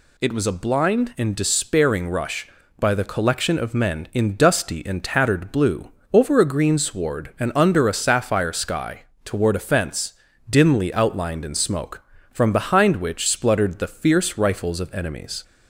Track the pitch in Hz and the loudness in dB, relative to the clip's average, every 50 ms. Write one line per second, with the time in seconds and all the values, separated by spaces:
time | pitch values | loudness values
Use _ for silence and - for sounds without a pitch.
0 | _ _ _ _ - 127 113 113 101 107 92 87 - 117 127 139 156 180 208 240 | _ _ _ _ -4 -2 -2 0 -2 -2 -4 -4 -2 -2 0 2 2 0 0 0
1 | 247 240 - - 117 110 101 95 95 - - - - - - 156 151 139 110 92 | -2 -4 -4 -2 -2 -2 -2 -2 -2 -2 -2 -2 -2 0 2 4 4 4 2 0
2 | 90 85 87 87 73 - - - - - _ _ _ _ _ _ - 104 104 98 | -2 -2 -4 -4 -4 -4 -8 -10 -10 -14 _ _ _ _ _ _ 0 0 2 0
3 | 98 - - 113 107 120 131 - - - 170 - 113 113 - 120 117 101 80 78 | -2 -4 -2 0 0 0 0 0 0 -2 0 0 -2 -2 0 0 0 0 -2 -4
4 | 85 - - 123 113 107 98 104 147 170 175 - - - 82 80 - - 95 90 | -10 -6 -2 0 0 0 2 4 4 4 4 2 -6 -8 -10 -10 -6 -6 -6 -6
5 | - - - 135 135 117 101 85 85 101 - 139 147 117 80 - - - _ _ | -6 -4 -2 0 0 0 0 -2 -4 -4 0 2 2 2 0 -2 -10 -16 _ _
6 | _ _ - 208 254 - 294 254 180 143 135 143 156 151 156 147 143 - - 98 | _ _ 4 4 4 6 4 4 4 2 2 2 2 2 2 0 -2 -4 -4 -4
7 | 85 78 73 76 - - - - 120 117 - 143 156 190 180 165 127 107 95 - | -4 -4 -4 -8 -10 -12 -8 -4 -4 -2 2 2 2 4 4 2 2 2 0 0
8 | - 135 123 123 - - 113 98 90 82 - - - - 90 76 64 58 - - | 0 0 0 0 0 -2 -2 0 0 -2 -4 -6 -6 -4 -6 -6 -6 -8 -12 -16
9 | - _ _ _ _ - - 104 107 110 101 90 - - 147 123 92 71 - - | -20 _ _ _ _ -8 -2 2 2 2 2 0 0 0 0 0 0 -2 -6 -8
10 | - - _ _ _ _ _ _ _ 113 110 139 156 165 143 110 92 87 - 110 | -8 -8 _ _ _ _ _ _ _ 2 4 6 6 6 4 2 0 0 0 2
11 | 113 113 - 98 87 85 82 80 78 76 76 - - - 101 87 67 - - - | 0 0 0 -4 -6 -4 -6 -8 -8 -8 -6 -6 -4 -4 -4 -6 -6 -8 -14 -20
12 | _ _ - - _ _ _ - 120 110 101 113 - - 190 190 208 208 160 92 | _ _ -20 -20 _ _ _ 0 0 2 2 0 0 2 4 4 4 4 2 0
13 | 87 82 85 - - - - - - 117 110 104 104 95 87 - 90 - - - | -4 -6 -6 -4 -4 -4 -4 0 2 2 4 4 2 0 0 -4 -6 -8 -8 -2
14 | - 160 156 180 180 - - - 104 101 92 - - 87 85 85 90 78 - 98 | 0 2 2 2 0 -2 -2 0 0 0 0 0 -4 -6 -4 -4 -6 -6 -6 -6
15 | 87 82 73 60 - - - - - _ _ _ _ | -6 -6 -8 -10 -12 -12 -12 -12 -12 _ _ _ _